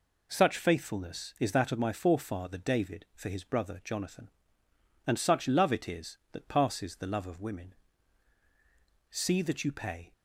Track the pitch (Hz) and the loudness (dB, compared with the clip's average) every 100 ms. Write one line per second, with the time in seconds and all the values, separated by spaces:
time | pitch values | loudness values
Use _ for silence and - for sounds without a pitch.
0 | _ _ _ - 185 - - 170 - 101 | _ _ _ 4 4 4 2 2 0 -6
1 | 87 - - - 113 135 120 117 117 107 | -6 -10 -14 -2 2 2 2 2 0 2
2 | 180 156 - 95 90 92 110 123 95 87 | 2 2 0 -6 -4 -6 0 0 0 -8
3 | - - - 95 - 123 101 92 - 107 | -16 -10 -8 -6 -2 -2 -2 -10 -6 -6
4 | 95 - 110 _ _ _ _ _ _ _ | -6 -12 -20 _ _ _ _ _ _ _
5 | - 117 - 160 - 135 185 113 - 85 | 0 2 4 4 4 4 4 2 -2 -8
6 | - - _ - _ 147 131 - 117 - | -10 -18 _ -14 _ 2 2 0 -10 -8
7 | 95 104 92 85 107 90 90 _ _ _ | -4 -4 -6 -8 -8 -8 -12 _ _ _
8 | _ _ _ _ _ _ _ _ _ _ | _ _ _ _ _ _ _ _ _ _
9 | _ - - 185 170 - 143 - 104 85 | _ -6 0 0 0 -2 -4 -4 -8 -8
10 | 85 _ | -14 _